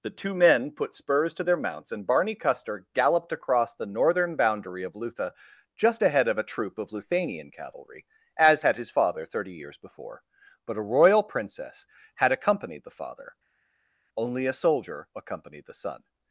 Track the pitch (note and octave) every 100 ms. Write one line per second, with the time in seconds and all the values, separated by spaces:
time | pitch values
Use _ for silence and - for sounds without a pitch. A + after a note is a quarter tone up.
0 | G#2+ - G3 F#3 F3 B2+ C#3 D3+ C#3+ -
1 | - C#3+ D#3+ - D#3+ C3+ G2+ D#2+ - G#2+
2 | G2 C3 G3 G#3+ D3+ B2 - G#2 _ B2+
3 | C3+ E3+ E3+ D#3+ - B2 A#2 - G#2+ G#2
4 | D3 F3+ F3 D3 A2+ G#2+ F#2+ F2+ F#2 G#2
5 | A#2 - F#2 _ - - _ - A3 A3+
6 | F#3+ C#3+ A2+ G#2+ - - G2+ - G2 G#2+
7 | - F3 E3 E2 D2 - C#2+ C#2+ C2+ B1+
8 | _ _ _ - D#3 D3+ C3+ A#2 A#2 -
9 | F#2+ E2 D#2 A2 F#2+ E2+ C#2+ - F#2+ -
10 | A#1 A1 _ _ _ _ - G#2+ G#2 B2+
11 | F3 G#3+ G#3 B2+ G2+ - C#2+ - - _
12 | _ - C3 C3 - G3+ F#2 D2+ - -
13 | C2 B1 - _ _ _ _ _ _ _
14 | _ - A#2+ B2+ C3 C3 F3 C#3+ F#2+ D2
15 | - - - F2+ D#2 D2 - - F#2+ A#1+
16 | _ _ _